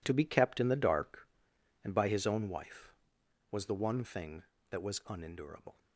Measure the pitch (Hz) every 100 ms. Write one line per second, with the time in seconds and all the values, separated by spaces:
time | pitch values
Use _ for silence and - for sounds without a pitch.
0 | - 135 156 - 127 - 123 135 113 78
1 | - - - _ _ _ _ _ - 98
2 | 101 104 104 110 104 82 - - - _
3 | _ _ _ _ _ 104 - 98 110 123
4 | 117 98 78 80 - _ _ 92 98 95
5 | - 92 82 85 73 80 - _ _